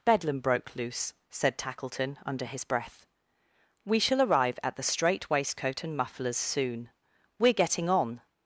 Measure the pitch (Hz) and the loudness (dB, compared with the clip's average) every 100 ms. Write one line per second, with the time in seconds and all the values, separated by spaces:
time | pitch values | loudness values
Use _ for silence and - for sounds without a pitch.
0 | - 214 160 139 131 123 - 131 120 - | 4 4 2 0 2 0 0 -8 -6 -6
1 | - _ _ - 139 - 135 127 127 - | -8 _ _ 0 0 0 -10 -8 -8 -4
2 | 131 139 - 135 120 131 - 120 - - | -4 -4 -6 -6 -6 -8 -2 -2 -2 -18
3 | _ _ _ _ _ _ _ _ - 220 | _ _ _ _ _ _ _ _ 0 2
4 | - 262 247 151 127 - 131 - - - | 2 2 4 4 4 0 -6 -4 -4 0
5 | 165 196 - 147 143 - 135 135 165 147 | 0 0 0 -2 -2 -4 -4 -4 -6 -4
6 | 123 - 127 120 - 143 127 117 117 _ | -4 -4 -4 -4 -2 -2 -2 -4 -12 _
7 | _ _ _ _ 240 - - - 170 185 | _ _ _ _ 2 4 2 0 2 2
8 | 120 120 _ _ | 0 -6 _ _